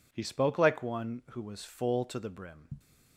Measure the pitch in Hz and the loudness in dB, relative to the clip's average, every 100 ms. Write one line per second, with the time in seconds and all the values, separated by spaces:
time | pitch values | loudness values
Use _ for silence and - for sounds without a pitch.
0 | _ - 107 - 139 143 160 156 120 117 | _ -8 -6 2 2 6 6 6 -2 -2
1 | 113 120 - 120 104 104 - - 123 123 | -2 -6 -8 -10 -8 -10 -12 -2 2 2
2 | 123 123 107 90 90 78 76 71 _ _ | 0 -6 -6 -10 -12 -14 -14 -16 _ _
3 | _ | _